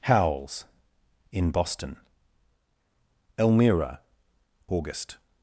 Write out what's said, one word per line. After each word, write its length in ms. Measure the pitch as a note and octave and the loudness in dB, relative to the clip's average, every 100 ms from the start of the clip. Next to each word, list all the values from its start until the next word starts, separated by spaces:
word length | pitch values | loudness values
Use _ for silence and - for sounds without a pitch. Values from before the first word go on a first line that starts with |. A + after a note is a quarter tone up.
Howells, 600 | - A#2 E2+ C#2 C#2 - - _ _ _ _ _ _ | 4 4 4 -2 -10 -16 -18 _ _ _ _ _ _
in 200 | F#2+ F2 | -4 -2
Boston: 460 | F2 E2+ - C#2 - _ _ _ _ _ _ _ _ _ _ _ _ _ - | -2 -4 -8 -14 -16 _ _ _ _ _ _ _ _ _ _ _ _ _ 0
ELMIRA, 640 | A2+ A2+ A#2+ F2 C2+ C2 _ _ _ _ _ _ - | 2 4 4 2 -2 -10 _ _ _ _ _ _ -6
August. 500 | F2+ D2+ - - - _ _ | -6 -6 -12 -16 -20 _ _